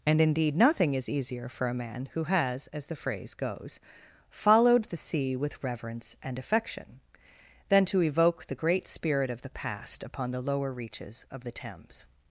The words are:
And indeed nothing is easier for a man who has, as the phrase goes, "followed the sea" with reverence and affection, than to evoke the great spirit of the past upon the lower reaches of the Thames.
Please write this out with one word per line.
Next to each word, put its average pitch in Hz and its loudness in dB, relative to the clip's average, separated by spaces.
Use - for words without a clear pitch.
And 156 4
indeed 156 4
nothing 190 4
is 131 -2
easier 123 -4
for 123 -4
a 123 -2
man 120 -6
who 160 -2
has, 135 -2
as 151 -8
the 160 -6
phrase 101 -6
goes, - -6
"followed 233 6
the - -6
sea" 135 -2
with 143 -4
reverence 117 -6
and 131 -6
affection, - -4
than 196 8
to 190 4
evoke 165 4
the 139 -6
great 175 0
spirit 139 0
of 123 -6
the - -8
past - -6
upon 123 -4
the 127 -4
lower 139 -2
reaches 113 -8
of 127 -12
the 120 -8
Thames. - -8